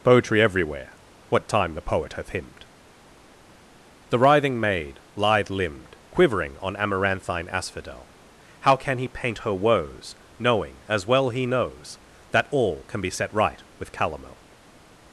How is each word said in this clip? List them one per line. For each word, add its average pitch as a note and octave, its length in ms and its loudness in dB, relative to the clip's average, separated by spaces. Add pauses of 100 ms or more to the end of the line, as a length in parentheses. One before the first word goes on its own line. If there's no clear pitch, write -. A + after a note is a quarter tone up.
POETRY A#2+ 380 6
EVERYWHERE E2 560 0 (300)
WHAT - 200 0
time F2+ 280 0
the D2+ 60 -8
poet D#2 320 -4
hath - 160 -10
hymned - 360 -10 (1400)
The B2+ 80 2
writhing C3+ 420 4
maid, F2+ 400 -2 (140)
lithe G#2 380 2
limbed, F2 460 -6 (120)
Quivering F#2 500 0
on F#2+ 180 -4
amaranthine F#2+ 720 -2
asphodel, D#2 640 -10 (500)
How C#3 140 6
can C3 220 -4
he B2+ 100 -6
paint - 380 -8
her G#2+ 80 0
woes, F#2 640 0 (240)
Knowing, G#2+ 480 0
as G#2 180 -2
well C3 240 2
he B2+ 160 -4
knows, A#2+ 540 -4 (320)
That A#2 180 2
all G2+ 360 0
can - 140 -8
be F#2 120 -4
set - 200 -6
right G2 320 0 (140)
with - 140 -12
calomel? C#2 500 -6 (720)